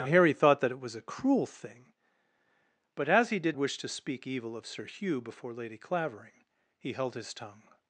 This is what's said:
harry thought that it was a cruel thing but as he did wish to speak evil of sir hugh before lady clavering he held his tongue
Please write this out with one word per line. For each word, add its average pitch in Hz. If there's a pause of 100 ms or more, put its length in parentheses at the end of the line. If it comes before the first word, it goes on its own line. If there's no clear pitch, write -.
harry 165
thought 143
that 123
it 127
was 120
a 110
cruel 254
thing 120 (1000)
but 143
as 226
he 208
did 160
wish 139
to 123
speak -
evil 117
of 107
sir -
hugh 170
before 117
lady 117
clavering 127 (340)
he 131
held 127
his 113
tongue 107 (260)